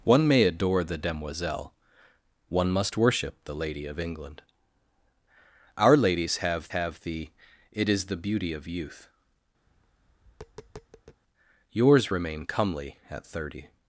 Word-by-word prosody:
One 135 +7 +6
may 135 -4 +7
adore 90 +1 +1
the 85 0 -6
demoiselle, 80 +1 -6 0.7
one 90 +2 +1
must 95 +2 -1
worship 115 +3 +2
the 75 - -9
lady 75 -1 -6
of 75 +3 -10
England. 85 -2 -9 1.4
Our - - +9
ladies 85 -2 +2
have 85 -3 -3
have 85 -2 -5
the 80 -2 -8 0.4
it 105 0 -2
is 100 -2 +2
the 95 0 -5
beauty 90 -2 -3
of 75 -2 -11
youth; 85 +1 -10 2.6
yours 125 0 +6
remain 80 -5 -4
comely 80 -10 -3
at - - -11
thirty. - - -10
85 Hz, 120 wpm, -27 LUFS, 80-100 Hz, 2.6 s, Our